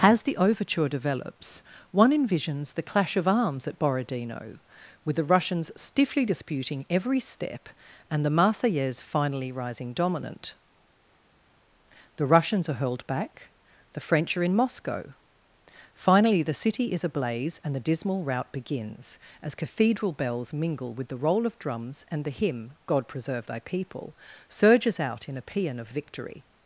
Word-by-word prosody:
As 215 +3 +8
the 280 - -1
overture 185 -6 +2
develops, 140 -2 -3 0.3
one 215 +7 +8
envisions 165 - 0
the 165 - -3
clash 200 +3 +1
of 190 -2 +1
arms 190 - +2
at - - -6
Borodino, 130 -5 -3 0.5
with 150 - -1
the 165 - +1
Russians 175 0 +2
stiffly 280 -1 +3
disputing 145 - -3
every 215 +10 +2
step - - -5 0.4
and 150 -2 0
the 150 - +2
Marseillaise 170 - +3
finally 140 -4 -2
rising 125 -1 -6
dominant. 175 +2 -3 1.6
The 145 - 0
Russians 165 +1 +5
are 140 - -2
hurled 125 -2 -3
back; - - -5 0.4
the - - -7
French 165 +2 +2
are 175 - +2
in 180 +2 +2
Moscow. 250 +3 -1 0.8
Finally 195 -2 +6
the 155 -3 -1
city 225 0 +1
is 180 0 -1
ablaze 140 -1 -2
and 150 -3 -3
the 135 0 -5
dismal 190 +4 +1
rout 130 -5 -3
begins, 125 -4 -7 0.2
as 150 -2 -5
cathedral 215 +3 +1
bells 125 -3 -4
mingle 150 -6 -4
with 130 0 -7
the 130 - -8
roll 180 - +2
of 230 +1 -9
drums 120 +4 -6
and 155 -3 -4
the 150 - -4
hymn, 135 - -3
God 140 -8 +1
Preserve 130 -3 -5
Thy 115 - -6
People, 180 +10 -7 0.3
surges 220 -3 +6
out 125 -6 -4
in 140 - -8
a 130 - -8
paean 165 - -4
of 115 - -11
victory. 145 +4 -9
155 Hz, 155 wpm, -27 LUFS, 130-190 Hz, 1.6 s, As